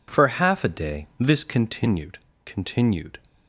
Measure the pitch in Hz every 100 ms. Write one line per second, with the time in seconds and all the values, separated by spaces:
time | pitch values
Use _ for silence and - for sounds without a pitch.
0 | - - 139 - 180 190 104 - 78 73
1 | 76 _ 127 151 - - 113 - 117 90
2 | 73 - _ _ - - 92 - 120 87
3 | 76 - _ _